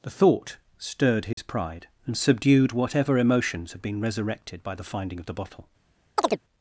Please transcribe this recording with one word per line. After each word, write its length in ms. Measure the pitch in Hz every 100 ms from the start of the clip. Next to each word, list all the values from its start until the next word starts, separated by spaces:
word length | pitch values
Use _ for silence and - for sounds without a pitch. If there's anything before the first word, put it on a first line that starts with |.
The 60 | 131
thought 480 | - 190 123 - - _ _
stirred 460 | - - 135 110
his 180 | 101 113
pride 420 | - 113 82 85 - _ -
and 100 | 113
subdued 540 | - 120 139 135 131
whatever 480 | 117 123 147 143 131
emotions 540 | 120 123 - 87 85
had 100 | 95
been 180 | 104 104
resurrected 640 | 113 110 107 104 - 87
by 100 | 101
the 100 | 92
finding 360 | 87 104 95 87
of 80 | -
the 60 |
bottle. 340 | 92 95 - - _ _ _ _ - 392 - _ _